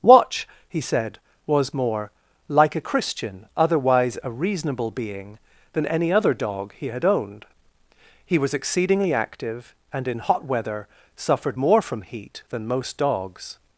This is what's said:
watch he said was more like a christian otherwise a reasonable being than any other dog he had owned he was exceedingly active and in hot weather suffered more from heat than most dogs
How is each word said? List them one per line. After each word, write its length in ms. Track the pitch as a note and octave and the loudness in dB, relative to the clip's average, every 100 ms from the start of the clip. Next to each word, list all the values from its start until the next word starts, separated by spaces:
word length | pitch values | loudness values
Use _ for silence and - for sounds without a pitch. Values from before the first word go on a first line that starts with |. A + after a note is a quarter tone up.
watch 440 | G3 B3+ - - - - _ | 10 10 8 -8 -12 -20 _
he 140 | E3 | -8
said 380 | - C3+ A2+ - _ _ | -2 -2 -2 -10 _ _
was 300 | - C#3+ C3+ | 0 0 2
more 360 | C#3+ B2 G#2+ G#2 _ _ _ - | -2 -2 -2 -6 _ _ _ 0
like 280 | D3 D3+ | 4 4
a 60 | - | 2
christian 640 | - C4+ - - A2 F#2+ - | -2 -2 -2 -6 -8 -10 -10
otherwise 640 | - D#3 D#3 C3 B2+ B2+ - | 0 2 4 4 4 2 -4
a 80 | C3+ | -8
reasonable 580 | A#2 F#3+ F#3+ D3+ A#2+ A2+ | -4 -4 -2 -4 -4 -4
being 480 | G#2+ A2 G2 G2 G#2+ _ _ _ | -4 -8 -8 -14 -20 _ _ _
than 120 | E3 | -4
any 260 | D3+ E3 E3+ | -2 0 2
other 220 | G3 F#3+ | 2 2
dog 400 | A#2+ A2 G2 G#2 | 0 -4 -4 -10
he 140 | - C3+ | -10 -10
had 180 | A#2+ | -2
owned 400 | E3+ F#3+ G2+ G#2 - _ _ _ _ _ _ _ | 0 0 -4 -12 -20 _ _ _ _ _ _ _
he 140 | _ E3 | _ 0
was 160 | C3+ | 0
exceedingly 580 | C#3 - F3+ F3+ G3 F#3+ | -4 -4 -2 0 0 2
active 600 | B2+ A2 - A#2 A#2 A#2+ _ _ | 0 -4 -8 -10 -10 -14 _ _
and 140 | C3+ B2+ | -8 -6
in 100 | A#2 | -6
hot 260 | - F3+ | -2 -2
weather 440 | C3 B2 A2 G#2+ G#2 _ _ | -2 -4 -4 -8 -10 _ _
suffered 440 | - - C3+ D3 A#2 | -10 -2 0 0 -2
more 240 | C#3+ G#3+ | 2 2
from 220 | - A2+ | 2 -8
heat 400 | F#2 A#2 - - _ | -8 -14 -14 -20 _
than 160 | A#2 | -10
most 320 | A2 B2+ - - | -4 -6 -6 -2
dogs 600 | C#3+ G#2 F#2+ F2+ - - _ | -2 -2 -6 -14 -20 -20 _